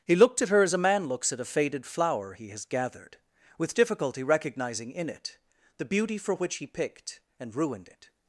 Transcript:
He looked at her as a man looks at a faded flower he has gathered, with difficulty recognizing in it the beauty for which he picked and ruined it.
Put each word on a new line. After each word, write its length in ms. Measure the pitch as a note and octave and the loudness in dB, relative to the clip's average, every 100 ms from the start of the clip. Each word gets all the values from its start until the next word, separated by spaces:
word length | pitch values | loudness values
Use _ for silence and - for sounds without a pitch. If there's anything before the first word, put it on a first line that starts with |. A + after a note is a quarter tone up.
He 120 | - | 2
looked 260 | F3 B3+ - | 6 8 6
at 80 | G#3+ | 4
her 140 | G3+ | 4
as 100 | F#3+ | 4
a 60 | F3+ | 4
man 280 | F#3 G3+ D#3 | 2 2 0
looks 240 | B2+ - | -4 -4
at 80 | B2 | -4
a 60 | |
faded 400 | A#2+ D3+ D3 C#3 | -2 0 0 -2
flower 480 | - - E3+ B2+ G2 | -8 -2 0 0 -4
he 160 | F#2 G#2+ | -12 -14
has 160 | G#2 - | -14 -4
gathered, 520 | B2+ B2 - - - _ _ _ - | -2 -2 -6 -20 -20 _ _ _ -8
with 160 | B2+ | -2
difficulty 500 | - A#3 G#3 C#3 B2+ | 2 2 2 -4 -4
recognizing 680 | C3 D#3 D3+ C3 B2 A2 A#2 | 2 2 2 -6 -6 -6 -8
in 180 | E3+ E3 | -8 -8
it 280 | - - - _ _ _ _ | -8 -14 -18 _ _ _ _
the 80 | C#3 | -2
beauty 320 | G3 G#3+ G#3+ | -2 -2 -4
for 160 | - | -4
which 220 | F3+ F3+ - | -2 -2 -4
he 100 | C#3+ | -10
picked 540 | - C3 - - - _ _ | -6 -8 -8 -18 -18 _ _
and 180 | A#2+ A2+ | -8 -2
ruined 320 | D#3 G#2+ F2 | -2 -4 -12
it. 220 | - - _ | -20 -20 _